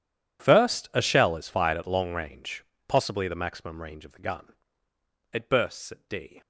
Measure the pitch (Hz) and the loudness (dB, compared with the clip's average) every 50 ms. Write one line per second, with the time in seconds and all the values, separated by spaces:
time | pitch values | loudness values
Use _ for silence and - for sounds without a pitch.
0 | _ _ _ _ _ _ _ _ - 135 147 208 240 240 - - - - - 123 | _ _ _ _ _ _ _ _ 6 8 8 8 8 4 -2 -8 -10 -4 -2 -2
1 | 117 - - 143 120 90 82 78 - - - 95 87 80 80 85 82 90 92 92 | 0 2 4 4 4 4 2 -4 -8 -6 -2 0 0 2 0 -2 -2 -2 -2 0
2 | 90 87 85 87 78 71 64 67 - - - - _ _ _ _ _ - - 135 | 0 -2 -4 -6 -6 -8 -12 -16 -14 -14 -14 -14 _ _ _ _ _ 0 0 0
3 | - - 101 101 95 90 85 87 87 85 - - _ 87 80 80 82 78 76 78 | 0 0 -4 -4 -4 -4 -4 -4 -6 -6 -6 -10 _ -14 -12 -12 -12 -12 -14 -16
4 | 78 73 _ - - 95 92 - - - _ _ _ _ _ _ _ _ _ _ | -18 -20 _ -10 -8 -8 -8 -8 -12 -20 _ _ _ _ _ _ _ _ _ _
5 | _ _ _ _ _ _ - 117 113 _ 135 123 104 90 - - - - 117 _ | _ _ _ _ _ _ -10 -10 -2 _ 2 2 2 0 -4 -14 -14 -16 -16 _
6 | _ _ 107 90 71 - - - _ | _ _ -10 -10 -10 -12 -20 -20 _